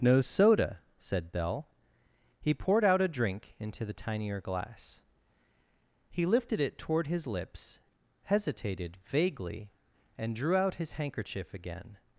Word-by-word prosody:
"No 125 +1 +8
soda," 195 - +6 0.2
said 85 -3 -3
Bell. 85 -1 -3 0.7
He 150 - +2
poured 210 +7 +3
out 190 -1 +7
a 190 - +4
drink 115 - -2
into 110 +1 -5
the 105 -1 -6
tinier 105 -2 -4
glass. 95 +4 -6 1.1
He 175 -1 0
lifted 235 +1 +2
it 140 - 0
toward 160 0 0
his 170 0 -2
lips, 95 -7 -5 0.4
hesitated 100 - -1
vaguely, 110 - -1 0.5
and 115 0 -3
drew 155 +11 +2
out 190 0 +2
his 165 -3 -3
handkerchief 110 - -5
again. 95 +3 -10
115 Hz, 135 wpm, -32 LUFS, -, 1.1 s, No